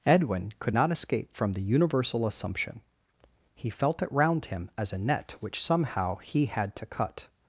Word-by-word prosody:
Edwin 105 - +4
could 120 - -1
not 155 +9 +4
escape 165 - +2
from 105 -5 0
the 95 +1 -4
universal 125 - +3
assumption. 105 - -3 0.7
He 115 - -6
felt 140 +9 0
it - - -3
round 155 +3 +3
him 90 -2 -8
as 105 -2 -2
a 95 - -4
net 100 - -1
which - - -4
somehow 120 - +1
he 150 +5 0
had 105 -4 -3
to - - -10
cut. - - -5
115 Hz, 175 wpm, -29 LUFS, 100-150 Hz, 0.7 s, Edwin